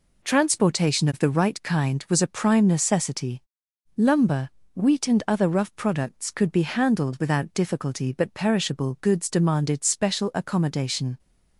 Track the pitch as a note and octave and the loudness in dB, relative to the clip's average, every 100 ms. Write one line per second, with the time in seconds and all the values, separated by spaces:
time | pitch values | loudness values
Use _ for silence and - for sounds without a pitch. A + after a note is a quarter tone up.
0 | _ _ - C4 D#4 - F#3 D#3+ E3 - | _ _ 0 2 2 2 2 2 0 2
1 | D3 C#3+ D3 D3 G3 - - E3+ C#3 C3+ | 0 0 0 2 0 -2 -4 0 0 -2
2 | - F3 F3+ - G#3+ A3 G3+ E3 - G3 | -2 0 0 0 2 4 4 2 2 0
3 | - - C3 B2 _ _ _ _ _ - | 0 -6 -6 -8 _ _ _ _ _ 0
4 | A#3 D4 G#3 C#3 C3 - - - A#3 D4 | 2 4 2 0 -4 -12 -16 0 2 2
5 | - A3+ - G#3 F3+ F3+ G3+ - G#3+ D#3 | 2 0 2 0 2 2 -2 -4 -2 -2
6 | C3 _ - - F#3+ F3+ D#3 A3+ C4 G#3 | -4 _ -12 -2 0 2 0 0 0 2
7 | C3+ C3 D#3 D3 E3 - F3+ D#3+ C#3+ C3 | -2 -2 0 0 0 -4 -2 -2 -4 -4
8 | C3 C3 E3+ - G#3 G#3+ - - C3 C3 | -6 -2 -4 -2 0 0 -2 -4 -4 -2
9 | G3+ F#3 - F3 E3+ D3+ D3 D3 - - | 0 0 0 0 2 0 -2 -2 -4 -2
10 | G3+ - G3+ - - F#3+ D#3 D3+ C3 - | -4 -2 -4 -4 -4 -2 0 -2 -4 -4
11 | C3 B2+ _ _ _ | -6 -6 _ _ _